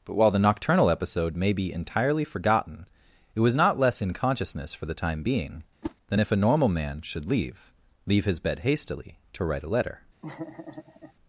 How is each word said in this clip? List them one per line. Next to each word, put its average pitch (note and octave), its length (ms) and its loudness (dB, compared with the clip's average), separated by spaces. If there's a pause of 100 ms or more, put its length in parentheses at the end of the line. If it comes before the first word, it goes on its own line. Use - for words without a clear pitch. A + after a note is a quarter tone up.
But F#2+ 100 -8
while - 160 6
the G2 80 2
nocturnal G#2+ 500 4
episode E2 460 0
may F#2+ 180 0
be F#2 180 -2
entirely B2+ 520 -2
forgotten, G#2 640 -2 (500)
it - 40 -2
was A#2 160 4
not E3 240 2
less B2+ 220 2
in F#2 120 -2
consciousness B2 600 -4
for - 120 -10
the D#2 80 -6
time D#2 300 -4
being, E2 400 -4 (460)
than G#2 120 2
if G#2+ 140 2
a G#2+ 40 4
normal B2 320 4
man D#2 340 -2
should D#2+ 240 -8
leave F#2 440 -4 (360)
leave G2+ 200 4
his F2+ 120 2
bed D#2+ 200 -2
hastily - 580 -2 (160)
to - 140 -2
write D2 160 -2
a D#2+ 60 -10
letter. - 360 -2 (1200)